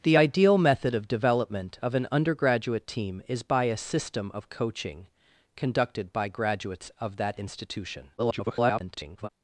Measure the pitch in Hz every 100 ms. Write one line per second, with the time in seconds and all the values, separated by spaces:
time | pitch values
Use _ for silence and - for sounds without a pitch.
0 | 165 156 156 185 196 202 165 135 127 117
1 | 104 113 123 120 113 101 92 - 123 127
2 | 127 147 156 151 139 120 123 110 - -
3 | 101 92 - 123 - 131 123 110 - 160
4 | - 117 101 101 - - 117 - 90 76
5 | 92 _ _ _ _ - 131 123 123 -
6 | 95 113 101 107 107 104 104 92 - _
7 | 113 101 104 - 101 - - - 92 69
8 | 69 - 117 - 107 - 120 101 92 -
9 | 73 85 107 _